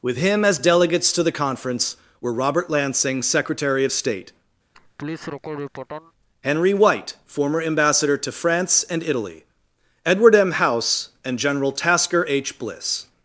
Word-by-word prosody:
With 125 0 -4
him 205 +6 +1
as 200 -3 +3
delegates 175 0 +3
to 175 -1 +1
the 165 - 0
conference 130 -5 -3 0.3
were 120 - -4
Robert 145 +8 -2
Lansing, 135 -3 0
Secretary 135 0 0
of 135 - -1
State; - - -3 2.1
Henry 165 +8 +1
White, 205 +1 +2
former 145 +3 -3
Ambassador 150 -2 +2
to - - -5
France 170 0 +2
and 165 -2 -5
Italy; 115 - -6 0.6
Edward 215 +6 +6
M. 195 -4 +4
House 115 -6 0 0.2
and 125 -2 -5
General 140 0 -1
Tasker 175 +3 +2
H. 140 0 -3
Bliss. - - -6
150 Hz, 130 wpm, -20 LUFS, 135-175 Hz, 2.1 s, Edward